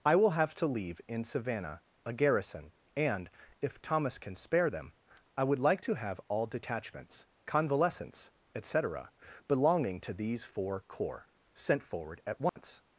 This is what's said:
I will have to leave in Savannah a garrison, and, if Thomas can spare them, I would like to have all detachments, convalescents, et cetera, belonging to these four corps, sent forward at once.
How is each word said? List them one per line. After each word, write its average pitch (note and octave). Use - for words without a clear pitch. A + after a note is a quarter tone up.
I D#3
will G3+
have D#3+
to -
leave G2+
in A2+
Savannah A2
a A#2
garrison, A2
and, G#2+
if -
Thomas D#3
can -
spare E3
them, D2+
I C3+
would C3+
like D#3+
to G#3+
have G#2
all A2
detachments, -
convalescents, D3+
et A2
cetera, E2
belonging C3+
to G#2
these A2
four G2
corps, -
sent -
forward D#2+
at G#2+
once. -